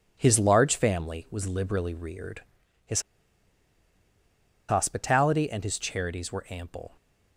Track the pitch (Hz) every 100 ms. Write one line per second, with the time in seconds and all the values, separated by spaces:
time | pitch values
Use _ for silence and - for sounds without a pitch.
0 | _ _ 131 110 101 104 143 - 117 90
1 | 80 82 - 107 95 92 95 98 87 82
2 | 82 92 98 - - _ _ _ _ 110
3 | - _ _ _ _ _ _ _ _ _
4 | _ _ _ _ _ _ - 98 - -
5 | - 131 147 156 151 107 98 - - 95
6 | 87 87 85 95 - 87 85 - 82 -
7 | _ _ _